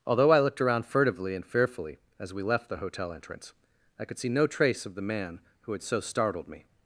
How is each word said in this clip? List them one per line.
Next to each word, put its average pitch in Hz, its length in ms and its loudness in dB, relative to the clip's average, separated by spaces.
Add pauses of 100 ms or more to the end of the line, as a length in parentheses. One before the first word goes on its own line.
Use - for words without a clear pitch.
Although 127 260 6
I 156 80 8
looked 139 220 0
around 120 240 2
furtively 95 500 2
and 90 100 -8
fearfully 95 540 -2 (200)
as 92 140 -10
we 98 100 -6
left 113 260 0
the 92 80 -6
hotel 90 360 -6
entrance, - 400 -14 (460)
I 117 60 -6
could - 120 -10
see 127 120 -4
no 143 180 2
trace 143 380 0
of 98 100 -12
the 98 60 -8
man 98 380 -4 (220)
who 110 120 -6
had 95 100 -6
so 117 160 0
startled 98 480 -2
me. 78 180 -16 (200)